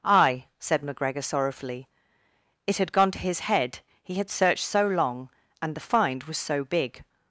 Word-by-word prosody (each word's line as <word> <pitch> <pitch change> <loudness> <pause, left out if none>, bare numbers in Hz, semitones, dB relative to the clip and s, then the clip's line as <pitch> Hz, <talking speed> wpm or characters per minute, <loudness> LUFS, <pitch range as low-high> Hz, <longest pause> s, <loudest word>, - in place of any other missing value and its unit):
"Aye," 130 -10 +6
said 155 -3 0
MacGregor 140 -1 -3
sorrowfully. 135 -2 -3 0.8
"It 200 - +1
had 190 - 0
gone 195 -1 +6
to 185 - -6
his 180 -2 -1
head, 165 - 0 0.2
he 185 - -8
had 200 0 -3
searched 185 -2 +3
so 205 0 +3
long, 130 -9 -1 0.3
and 160 -2 -4
the 160 - -10
find 135 - +2
was 160 0 -4
so 145 -2 -1
big. 135 -3 -2
155 Hz, 175 wpm, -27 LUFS, 135-190 Hz, 0.8 s, Aye